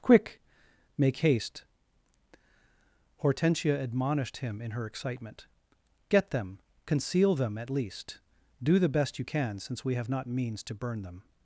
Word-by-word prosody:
"Quick! 235 -5 +7 0.6
Make 135 -2 +3
haste!" 145 -9 +2 1.5
Hortensia 150 0 +2
admonished 130 0 -1
him 115 -6 -6
in 115 -1 -7
her 120 +1 -5
excitement. 115 0 -9 0.6
"Get 200 -1 +5
them! 100 -8 -4 0.3
Conceal 180 +6 +3
them, 120 -6 -2
at 115 +2 -8
least! 135 -9 -5 0.4
Do 175 +6 +6
the 175 -3 +4
best 145 -1 0
you 130 - -4
can 125 -9 -2
since 120 +5 -8
we 130 -1 0
have 120 0 -4
not 130 -1 -2
means 120 -4 -3
to - - -8
burn 110 -1 -6
them." 90 +1 -14
130 Hz, 145 wpm, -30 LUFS, 115-145 Hz, 1.5 s, Quick